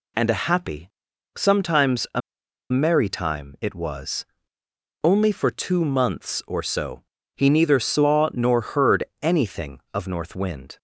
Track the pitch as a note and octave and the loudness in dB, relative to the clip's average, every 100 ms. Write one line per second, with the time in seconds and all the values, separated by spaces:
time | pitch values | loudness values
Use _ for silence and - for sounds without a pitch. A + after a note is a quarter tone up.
0 | _ - A#2 G2+ - F3+ F3 D2+ E2+ _ | _ -2 0 0 0 -2 -2 -10 -12 _
1 | _ _ _ - - G3+ F3 D#3+ C#3 B2 | _ _ _ -2 2 2 2 2 2 0
2 | - A#2+ - _ _ _ _ B2+ D#3 E3 | -2 -6 -6 _ _ _ _ 0 2 2
3 | A#2 - E2+ D2+ C#2 C#2+ G#2+ F2 E2 C#2 | 0 -2 -4 -4 -8 -6 -6 -4 -6 -6
4 | C#2+ - - _ _ _ _ _ _ _ | -8 -10 -10 _ _ _ _ _ _ _
5 | D#3+ G3+ G#3+ G3 B2+ - - F3+ D#3+ C3+ | 2 4 2 2 -2 -2 -2 0 0 2
6 | B2 E2+ - - - F2 - - C#2+ B1+ | 0 -2 -8 -10 -6 -6 -4 -4 -4 -8
7 | _ _ _ - C#3 D3+ D#3 C3+ - - | _ _ _ 0 2 4 4 2 2 2
8 | D3 D3+ D#3 - B2 A#2+ - D3 C3 G2 | 2 2 0 0 0 0 0 0 2 2
9 | - _ D#3 F3 A2 - D2 C2+ _ A2 | -2 _ 0 0 0 -4 -10 -12 _ -8
10 | F#2 F2+ E2 F#2 F#2+ C#2+ C2+ - | -4 -6 -6 -4 -6 -6 -12 -20